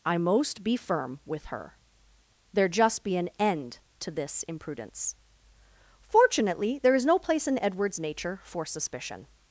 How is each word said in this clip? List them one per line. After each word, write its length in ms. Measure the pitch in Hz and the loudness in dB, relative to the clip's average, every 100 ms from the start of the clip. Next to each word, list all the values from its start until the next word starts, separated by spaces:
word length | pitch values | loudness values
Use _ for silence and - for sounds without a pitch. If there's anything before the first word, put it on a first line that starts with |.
I 120 | 165 170 | 0 2
most 460 | 170 214 294 - | 4 4 2 -2
be 120 | 196 240 | -2 -2
firm 420 | - 165 127 139 | 0 -2 -2 -10
with 200 | - 156 | -8 -8
her. 320 | - 113 73 - _ _ _ _ _ _ _ | -8 -10 -12 -18 _ _ _ _ _ _ _
There 140 | - 190 | 2 2
just 360 | 180 226 - | 4 4 2
be 140 | 202 180 | 0 -2
an 120 | 175 - | -2 0
end 400 | 208 165 123 - _ _ | 0 0 -6 -14 _ _
to 120 | - | -8
this 320 | 156 143 - - | -6 -2 -2 -2
imprudence. 680 | 160 - 139 107 - - - _ _ _ _ _ _ - _ - | -8 -10 -10 -10 -4 -4 -4 _ _ _ _ _ _ -20 _ 4
Fortunately 720 | 440 494 381 208 170 208 277 | 6 6 4 0 0 -2 2
there 140 | 254 | 4
is 100 | 262 | 4
no 140 | 262 359 | 4 2
place 280 | - 320 294 | 2 0 0
in 140 | 262 | 0
Edward's 380 | 202 185 202 175 | -2 0 -2 -2
nature 400 | 156 151 170 190 | -6 -6 -8 -8
for 220 | - 175 | -8 -6
suspicion." 600 | 156 151 - 123 - 95 143 _ _ | -6 -4 -6 -6 -10 -12 -16 _ _